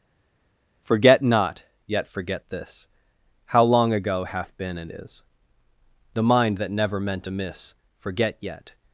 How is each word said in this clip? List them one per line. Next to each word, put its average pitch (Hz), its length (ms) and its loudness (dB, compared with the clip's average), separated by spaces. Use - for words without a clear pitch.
Forget 120 380 6
not 110 420 2
yet, 101 220 -4
forget 95 420 -8
this, - 380 -12
How 117 180 4
long 117 300 4
ago 95 320 -2
hath - 320 -10
been 92 200 -8
and 82 140 -12
is 85 300 -16
The 113 100 0
mind 117 340 2
that 98 140 -6
never 104 260 -2
meant 95 300 -6
amiss, 95 480 -8
Forget 104 420 -4
yet. 82 320 -14